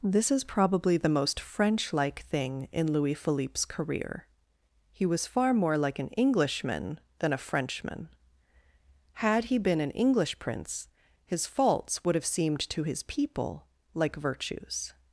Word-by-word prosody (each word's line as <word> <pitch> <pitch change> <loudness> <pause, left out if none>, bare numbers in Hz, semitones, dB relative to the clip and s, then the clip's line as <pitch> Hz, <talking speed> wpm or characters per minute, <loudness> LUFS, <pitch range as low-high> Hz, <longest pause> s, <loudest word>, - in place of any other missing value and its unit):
This 210 +5 +4
is 270 -1 +3
probably 190 -3 +3
the 160 0 +1
most 145 -2 +2
French 215 -2 +1
like 140 -2 0
thing 135 -3 -3
in 165 -2 0
Louis 145 -1 +2
Philippe's 140 -3 -1
career. - - -5 0.7
He 190 - -2
was 170 -2 +1
far 255 +1 +3
more 170 -9 +3
like 140 -2 0
an 135 - -3
Englishman 225 - +1 0.2
than - - +1
a - - +1
Frenchman. - - -4 1.1
Had 225 +1 +2
he 250 0 +2
been 180 -7 +2
an 145 -2 -1
English 245 0 +2
prince, - - -6 0.4
his 175 -3 -1
faults 255 -8 +1
would 175 -1 +3
have 165 - 0
seemed 155 -4 +1
to 160 - -3
his 150 - -3
people 290 0 -4 0.3
like 160 -3 0
virtues. 145 -3 -4
170 Hz, 150 wpm, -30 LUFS, 150-215 Hz, 1.1 s, This